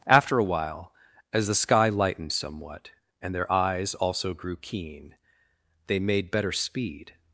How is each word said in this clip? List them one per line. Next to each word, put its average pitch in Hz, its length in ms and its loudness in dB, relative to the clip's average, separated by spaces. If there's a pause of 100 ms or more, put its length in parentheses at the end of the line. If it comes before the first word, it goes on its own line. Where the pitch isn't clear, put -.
After 135 320 6
a 110 40 4
while, 80 500 -2 (400)
as 110 140 2
the 104 80 0
sky 110 340 4
lightened 95 440 -2
somewhat 76 600 -10 (300)
and 92 140 -6
their 87 160 -2
eyes 95 420 0
also 92 400 -2
grew 87 220 -6
keen, 76 600 -10 (720)
they 98 120 0
made 101 320 0
better 101 200 0
speed. - 640 -6 (200)